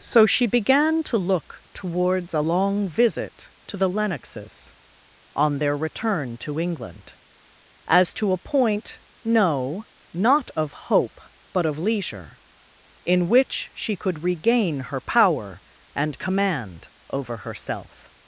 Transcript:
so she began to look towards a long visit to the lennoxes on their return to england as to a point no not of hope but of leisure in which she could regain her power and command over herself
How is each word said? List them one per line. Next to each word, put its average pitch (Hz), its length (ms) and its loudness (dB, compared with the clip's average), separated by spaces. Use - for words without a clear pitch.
so 220 220 6
she 240 220 2
began 285 560 2
to - 160 -2
look 180 440 -2
towards 180 580 -2
a 156 80 0
long 196 480 0
visit 156 640 -2
to - 100 -8
the 185 120 2
lennoxes 180 840 -6
on 147 240 2
their 147 180 0
return 151 600 -4
to 147 200 -8
england 127 600 -6
as 180 280 4
to 202 180 -2
a 185 60 2
point 220 640 -2
no 180 640 2
not 233 420 2
of - 320 -2
hope 165 320 2
but 170 160 0
of 147 120 -2
leisure 165 600 -4
in 180 220 2
which 240 460 2
she - 240 -4
could 160 260 -4
regain 180 560 0
her 131 220 -4
power 135 600 0
and 147 200 0
command 156 680 -2
over 123 280 -4
herself - 680 -8